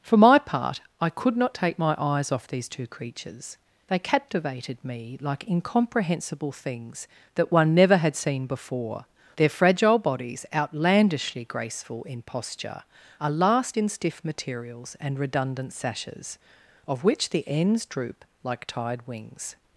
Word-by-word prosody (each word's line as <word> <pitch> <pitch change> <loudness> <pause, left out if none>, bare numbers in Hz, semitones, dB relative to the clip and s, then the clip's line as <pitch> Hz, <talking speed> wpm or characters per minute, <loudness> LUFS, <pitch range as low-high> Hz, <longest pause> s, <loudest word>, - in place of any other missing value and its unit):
For 225 - +3
my 240 +7 +11
part, 285 - -4 0.2
I 170 - +2
could 255 +8 0
not 250 +1 +1
take 175 -1 -1
my 160 -2 +2
eyes 145 -1 -1
off 130 -4 -3
these 125 -2 -6
two 125 -3 -9
creatures; 115 +1 -12 0.3
they 185 -1 +1
captivated 150 - -2
me 120 0 -10
like 140 - -5
incomprehensible 175 - -1
things 115 -4 -9 0.3
that 170 +1 +1
one 160 -1 +6
never 190 +3 +9
had 160 -4 +1
seen 135 -5 -2
before. 125 -3 -7 0.3
Their 155 -1 +5
fragile 190 +7 +6
bodies, 125 - -4
outlandishly 155 - +2
graceful 115 0 -8
in 125 -4 -11
posture, - - -9 0.4
are 150 0 -1
last 220 - +3
in 215 -1 +2
stiff 180 -6 -5
materials 120 -6 -8
and 140 -2 -5
redundant 130 -2 -3
sashes, - - -7 0.5
of - - -5
which - - +3
the - - -1
ends 190 +11 +2
droop 125 -3 -8 0.2
like 125 -2 -6
tired 120 +1 -6
wings. 110 -3 -10
145 Hz, 145 wpm, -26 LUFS, 125-180 Hz, 0.5 s, my